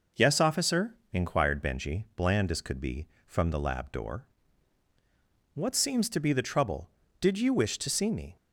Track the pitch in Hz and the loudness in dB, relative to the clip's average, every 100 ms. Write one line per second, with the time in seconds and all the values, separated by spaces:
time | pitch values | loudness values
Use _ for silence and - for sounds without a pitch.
0 | _ - 131 - 156 156 165 170 226 - | _ 2 4 6 4 2 0 0 -2 -6
1 | _ 92 87 - 73 71 71 65 71 90 | _ -2 0 2 2 2 -2 -4 -4 -6
2 | - - 87 104 92 82 - 69 64 65 | -6 -2 2 2 0 -2 -4 -6 -4 -6
3 | 78 _ _ - 85 78 71 64 - 64 | -10 _ _ -2 0 0 -2 -4 -6 -8
4 | 53 110 - _ _ _ _ _ _ _ | -8 -10 -12 _ _ _ _ _ _ _
5 | _ _ _ _ _ - 208 - 277 254 | _ _ _ _ _ -6 -4 -2 0 0
6 | 208 170 147 131 120 147 120 71 - _ | 0 0 2 0 0 0 0 -4 -10 _
7 | _ _ 185 196 254 240 107 - - - | _ _ 0 2 0 2 0 -2 -4 -2
8 | 208 135 69 - _ | -2 -2 -8 -16 _